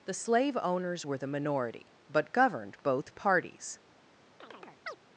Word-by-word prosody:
The 190 - -5
slave 235 +7 +2
owners 175 -1 -2
were 140 -2 -4
the 135 - -7
minority, 140 -4 -3 0.2
but 150 +1 +1
governed 260 +1 +2
both - - -1
parties. - - 0
175 Hz, 115 wpm, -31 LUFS, 145-200 Hz, 0.2 s, slave